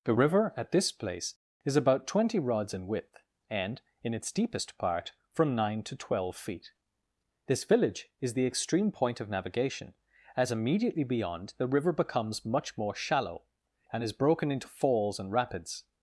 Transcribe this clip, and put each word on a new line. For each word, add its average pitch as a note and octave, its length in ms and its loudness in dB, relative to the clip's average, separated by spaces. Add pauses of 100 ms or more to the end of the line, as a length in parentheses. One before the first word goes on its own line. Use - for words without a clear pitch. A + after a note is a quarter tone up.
The A#2 120 2
river E3 420 4
at A2+ 160 -6
this F#3+ 220 2
place - 420 -8 (300)
is C#3 100 0
about C3+ 320 4
twenty A3+ 320 2
rods A2+ 340 0
in F#2 140 -8
width, - 300 -6 (320)
and, G#2 320 -4 (200)
in A#2 120 -2
its - 180 -6
deepest - 460 -4
part, F2 340 -2 (220)
from C#3+ 240 2
nine G#2+ 260 0
to - 120 -10
twelve F#2 420 -4
feet. - 340 -10 (760)
This - 180 0
village G3 420 2 (140)
is B2 120 -2
the B2+ 120 2
extreme F3+ 480 0
point A#2+ 260 0
of G#2 100 -6
navigation, G#2 640 -4 (440)
as B2+ 160 2
immediately D#3 500 2
beyond, G#2 540 -2
the B2+ 100 0
river C#3+ 240 2
becomes A#2+ 540 -2
much A#2 320 -2
more G#2 180 -2
shallow, A2+ 480 -2 (480)
and A#2 100 -4
is A2 120 -4
broken D3+ 380 2
into C3 180 -4
falls G#2+ 500 2
and G2 140 -6
rapids. A2+ 500 -2 (200)